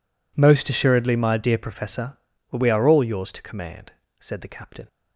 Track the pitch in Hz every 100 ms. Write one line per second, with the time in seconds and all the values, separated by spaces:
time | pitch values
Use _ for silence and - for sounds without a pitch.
0 | _ _ _ - 143 147 - 127 135 127
1 | 120 120 113 113 120 113 110 - 107 -
2 | 120 - _ _ _ 123 120 107 131 160
3 | 117 101 95 - - 107 85 82 - _
4 | _ _ - 104 - - 110 - 104 _
5 | _